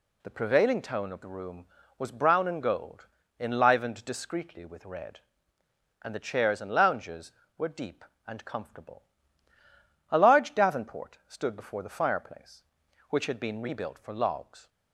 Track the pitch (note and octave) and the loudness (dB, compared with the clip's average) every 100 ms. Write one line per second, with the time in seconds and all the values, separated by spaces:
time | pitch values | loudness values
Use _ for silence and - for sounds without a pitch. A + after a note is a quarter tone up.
0 | _ _ - - A2 C3+ A3+ A3+ - A#2+ | _ _ -18 -6 2 4 4 0 -4 -6
1 | G2 F2+ G2 F#2+ F#2 F2 E2+ _ _ _ | -6 -10 -12 -10 -10 -12 -18 _ _ _
2 | C3 A#2+ D3+ F3+ F3+ E3+ B2 F#2 - - | -10 2 4 4 2 -2 0 -2 -4 -18
3 | - _ _ _ A#2 A#2+ B2 B2 A#2+ G#2 | -20 _ _ _ -4 4 6 6 0 -8
4 | - B2 - E3+ - - E2+ E2+ F#2+ F2+ | -8 -10 -6 -8 -8 -16 -16 -16 -14 -12
5 | A#1 - _ _ _ _ _ _ _ _ | -12 -16 _ _ _ _ _ _ _ _
6 | A#2 G#2+ - C3 A2 G#2 G2+ B2+ G3 C3 | -10 -10 -4 2 2 2 -2 2 2 2
7 | F2+ E2 E2 _ _ - D#3+ D3+ G#2+ - | -8 -14 -14 _ _ -8 -8 -6 -12 -12
8 | - _ - A2 - A#2 G2+ - D#2+ - | -20 _ -14 -14 -8 -10 -10 -18 -18 -20
9 | _ _ _ _ _ _ _ _ _ _ | _ _ _ _ _ _ _ _ _ _
10 | _ D#3+ G#3 C#4+ - - G3 C#3+ G#2+ F2 | _ 6 8 8 4 2 2 2 -6 -12
11 | - - _ - C3 G#2 - G#2 G2 - | -14 -18 _ -4 -4 -4 -8 -8 -8 -2
12 | D3+ F#2+ - - - - _ _ _ _ | 0 0 -4 -20 -20 -20 _ _ _ _
13 | _ D3 C#3 A#2+ A#2 G#2+ A#2+ C3 F2 - | _ -2 -2 -4 -4 -4 -6 -6 -8 -8
14 | - G#2+ A2 C#2+ - - - _ _ | -12 -2 -2 -2 -12 -20 -20 _ _